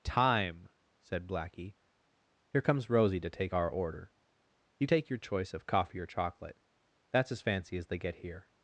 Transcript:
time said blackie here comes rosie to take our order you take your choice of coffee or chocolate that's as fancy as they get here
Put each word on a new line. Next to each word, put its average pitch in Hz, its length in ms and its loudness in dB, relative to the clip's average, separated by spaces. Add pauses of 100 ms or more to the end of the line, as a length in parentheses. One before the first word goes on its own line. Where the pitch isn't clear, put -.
time 101 640 2 (300)
said 90 280 -6
blackie 90 480 -6 (760)
here 139 120 2
comes 139 280 0
rosie 107 300 6
to 87 100 -4
take 92 260 -4
our 87 160 2
order 85 440 -4 (640)
you 139 80 0
take 160 220 2
your 123 100 -4
choice 95 340 -4
of - 140 -12
coffee 95 320 2
or 85 80 -6
chocolate - 520 -6 (520)
that's 127 200 0
as 117 100 -6
fancy 95 360 -2
as 85 100 -6
they 92 120 -4
get 87 180 -4
here 85 320 -12 (140)